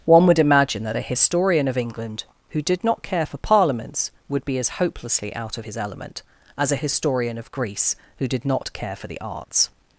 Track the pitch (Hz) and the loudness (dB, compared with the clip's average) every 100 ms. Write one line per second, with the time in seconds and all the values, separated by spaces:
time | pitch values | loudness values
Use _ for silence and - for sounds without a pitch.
0 | - 165 180 170 147 143 139 104 110 120 | 8 8 8 6 6 4 4 -2 -4 -6
1 | - 127 - 175 190 165 139 127 120 110 | -4 -2 0 2 2 2 2 -2 -4 -6
2 | 113 107 - _ _ 156 147 180 226 - | -8 -8 -12 _ _ -4 0 0 0 -2
3 | - 180 156 - - 214 170 120 113 - | -4 -4 -4 -6 4 4 6 0 -4 -6
4 | - _ - 139 - 127 123 - 180 - | -6 _ -4 -4 0 -2 -2 -2 -2 -2
5 | 120 - 104 - 113 - 110 107 104 98 | -6 -6 -4 -8 -8 -8 -8 -6 -6 -8
6 | - - _ _ _ - 143 139 147 - | -12 -14 _ _ _ -4 -2 0 -2 -2
7 | 156 127 120 117 113 - 113 101 - - | 0 0 -2 -4 -8 -6 -4 -2 -4 -6
8 | - - 127 127 135 131 - - 104 95 | -14 -6 -2 0 0 0 -2 -8 -6 -6
9 | 90 - 107 80 - - - _ _ | -10 -10 -8 -10 -4 -2 -2 _ _